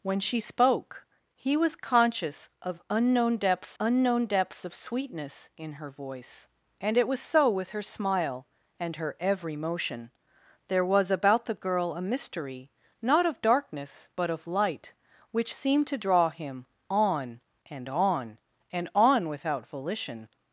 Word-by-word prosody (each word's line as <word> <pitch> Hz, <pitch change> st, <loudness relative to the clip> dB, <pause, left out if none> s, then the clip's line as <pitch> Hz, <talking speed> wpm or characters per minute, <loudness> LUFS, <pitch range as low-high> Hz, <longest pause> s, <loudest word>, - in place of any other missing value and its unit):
When 195 Hz, 0 st, -1 dB
she 230 Hz, +4 st, +1 dB
spoke, 245 Hz, +4 st, +1 dB, 0.3 s
he 275 Hz, +2 st, 0 dB
was 330 Hz, +1 st, +2 dB
conscious 235 Hz, -, +2 dB
of 180 Hz, -1 st, -7 dB
unknown 235 Hz, +1 st, +3 dB
depths 185 Hz, -3 st, 0 dB
unknown 240 Hz, +1 st, +3 dB
depths 195 Hz, -4 st, -1 dB
of 180 Hz, -, -8 dB
sweetness 205 Hz, -, -7 dB
in 155 Hz, -1 st, -10 dB
her 145 Hz, 0 st, -11 dB
voice, 135 Hz, -, -12 dB, 0.3 s
and 215 Hz, +4 st, -1 dB
it 245 Hz, -, +5 dB
was 265 Hz, -1 st, -1 dB
so 295 Hz, -1 st, +4 dB
with 190 Hz, -3 st, -3 dB
her 210 Hz, 0 st, -5 dB
smile 185 Hz, -11 st, -2 dB, 0.3 s
and 170 Hz, -2 st, -4 dB
her 155 Hz, -1 st, -4 dB
every 180 Hz, -4 st, -1 dB
motion. 150 Hz, -7 st, -4 dB, 0.6 s
There 185 Hz, -1 st, +2 dB
was 195 Hz, +1 st, +3 dB
about 200 Hz, +5 st, +4 dB
the 225 Hz, -, -3 dB
girl 180 Hz, -2 st, -1 dB
a 175 Hz, -, -7 dB
mystery, 155 Hz, -, -5 dB, 0.3 s
not 305 Hz, +9 st, +5 dB
of 330 Hz, -, -3 dB
darkness 220 Hz, -, 0 dB
but 175 Hz, -1 st, -1 dB
of 160 Hz, 0 st, -5 dB
light, 200 Hz, +4 st, -1 dB, 0.4 s
which 230 Hz, 0 st, -1 dB
seemed 285 Hz, +2 st, +2 dB
to 275 Hz, -, -3 dB
draw 180 Hz, -6 st, +4 dB
him 140 Hz, -6 st, -10 dB, 0.2 s
on 165 Hz, -, +1 dB, 0.3 s
and 135 Hz, -5 st, -11 dB
on 135 Hz, -, 0 dB, 0.3 s
and 175 Hz, -1 st, -3 dB
on 230 Hz, -, +6 dB
without 145 Hz, -4 st, -4 dB
volition. 135 Hz, -, -6 dB
185 Hz, 150 wpm, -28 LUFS, 155-230 Hz, 0.6 s, on